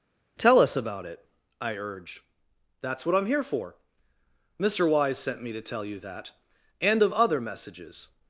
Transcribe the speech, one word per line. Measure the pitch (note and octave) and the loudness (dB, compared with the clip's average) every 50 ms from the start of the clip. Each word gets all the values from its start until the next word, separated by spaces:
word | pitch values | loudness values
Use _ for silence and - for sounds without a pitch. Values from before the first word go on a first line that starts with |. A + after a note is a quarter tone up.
| _ _ _ _ _ _ _ | _ _ _ _ _ _ _
"Tell | - - A#3 C4 A#3 | 4 6 8 8 8
us | D#3 C3 - | 8 6 4
about | C#3 A2+ A2+ G2+ G2 F2+ | -2 -4 -4 -8 -8 -10
it," | E2+ E2 - _ _ _ _ _ _ _ _ | -12 -14 -14 _ _ _ _ _ _ _ _
I | B2 A#2 A2 | -8 -6 -6
urged. | G2 G#2 G#2 G2 F#2+ F2 - - - _ _ _ _ _ _ _ _ _ _ _ _ | -6 -6 -8 -8 -10 -12 -14 -16 -18 _ _ _ _ _ _ _ _ _ _ _ _
"That's | - B2+ C3 - - | -8 -8 -6 -4 -2
what | E3 F3+ | 0 0
I'm | G3 G3 | 0 0
here | G#3 C#4 D4 | 0 -2 -2
for. | B3+ - - B2 F#2+ F2 - _ _ _ _ _ _ _ _ _ _ _ _ _ _ _ _ - | -2 -2 -4 -4 -4 -8 -14 _ _ _ _ _ _ _ _ _ _ _ _ _ _ _ _ -2
Mister | F#3 G#3+ G3+ - F3+ | 2 2 4 4 4
Wise | D#3+ D3+ D3 C#3+ C3+ C3 | 4 4 4 2 2 0
sent | - - C3+ A#2+ - | -2 -2 -4 -4 -6
me | A#2 A#2+ | -8 -8
to | G#2+ A2+ | -8 -6
tell | A2 - B2 A2 G#2 | -6 -6 -6 -6 -6
you | G#2 G#2 | -6 -8
that, | F#2+ F#2+ G2 F2+ G2+ - - _ _ _ _ _ _ _ _ _ _ | -10 -10 -12 -12 -12 -14 -16 _ _ _ _ _ _ _ _ _ _
and | E3 G3 A3 A3+ | 0 0 2 4
of | G#3 F#3+ - | 2 2 4
other | G#3 A#3 G#3+ D#3+ C3+ | 2 2 2 2 -2
messages. | A#2 A2 G2 - - G#2+ F2+ F2+ E2+ D#2 - - - - _ _ _ | -4 -6 -8 -8 -10 -10 -12 -16 -16 -14 -14 -14 -14 -16 _ _ _